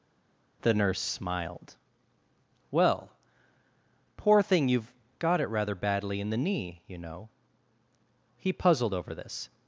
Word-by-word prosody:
The 115 -2 +4
nurse 95 -3 +2
smiled. 90 -1 -5 0.9
"Well, - - +3 1.0
poor 210 -1 +6
thing, 180 -9 +3
you've 125 -1 0 0.3
got 170 0 +2
it - - 0
rather 105 -2 -1
badly 100 +1 -2
in 105 - -4
the 110 - -1
knee, 115 - -2
you 90 -2 -11
know." 85 +6 -11 1.1
He 185 - -1
puzzled 125 - +3
over 90 -2 -4
this. - - -9
105 Hz, 125 wpm, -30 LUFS, 90-140 Hz, 1.1 s, poor